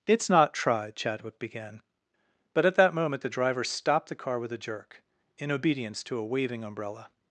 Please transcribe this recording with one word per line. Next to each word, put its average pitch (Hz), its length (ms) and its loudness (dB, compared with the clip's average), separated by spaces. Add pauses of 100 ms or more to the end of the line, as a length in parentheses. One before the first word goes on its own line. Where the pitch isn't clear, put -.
"It's 226 220 4
not" 165 240 6
tried 110 420 -2
Chadwick 110 420 -6
began; 110 440 -12 (720)
but 160 100 4
at 185 100 4
that 185 200 6
moment 151 260 -2
the 135 80 -4
driver 127 340 0
stopped - 460 0
the - 60 -10
car 123 240 -6
with 117 120 -8
a 117 60 -8
jerk, 107 460 -12 (340)
in 147 140 -6
obedience 135 540 -2
to 127 120 -6
a 110 80 -4
waving 120 380 -4
umbrella. 104 480 -12 (180)